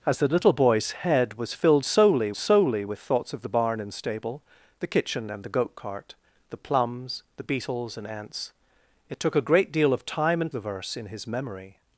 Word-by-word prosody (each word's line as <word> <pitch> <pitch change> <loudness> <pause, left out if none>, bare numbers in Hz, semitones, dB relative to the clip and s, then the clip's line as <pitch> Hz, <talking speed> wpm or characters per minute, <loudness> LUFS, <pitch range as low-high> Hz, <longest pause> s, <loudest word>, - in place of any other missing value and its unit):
As 140 -4 +2
the 145 - +3
little 175 +5 +5
boy's 120 -5 +3
head 125 -10 +1
was 115 -2 -5
filled 150 -5 +4
solely 130 - +5
solely 130 - +3
with 105 +1 -7
thoughts - - -2
of - - -8
the - - -8
barn 115 -1 0
and 100 -1 -8
stable, 115 +6 -6 0.4
the - - -4
kitchen 110 -4 -2
and 100 -1 -9
the - - -10
goat 125 -3 -1
cart, 100 -2 -11 0.3
the - - -11
plums, 125 -1 -2
the - - -10
beetles 120 -4 -4
and 110 - -10
ants, 105 -1 -8 0.6
it - - -10
took - - -1
a - - +5
great 175 +5 +4
deal 150 -4 +3
of 125 - -3
time 165 +2 0
and 165 -1 -3
the 125 -5 -6
verse 100 -1 -7
in 115 -3 -9
his 105 +1 -11
memory. 100 -6 -8
120 Hz, 205 wpm, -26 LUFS, 110-145 Hz, 0.6 s, little